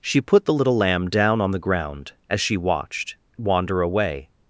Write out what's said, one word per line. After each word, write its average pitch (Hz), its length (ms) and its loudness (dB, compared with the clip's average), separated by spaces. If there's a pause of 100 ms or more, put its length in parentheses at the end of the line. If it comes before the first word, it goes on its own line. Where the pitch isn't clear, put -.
She - 160 0
put 196 260 4
the - 80 2
little 131 220 2
lamb 90 360 2
down 107 300 2
on 95 100 0
the 95 100 -4
ground 76 520 -4 (140)
as 104 140 -4
she 107 160 -2
watched - 600 -4 (220)
wander 92 440 0
away. 87 480 -2 (180)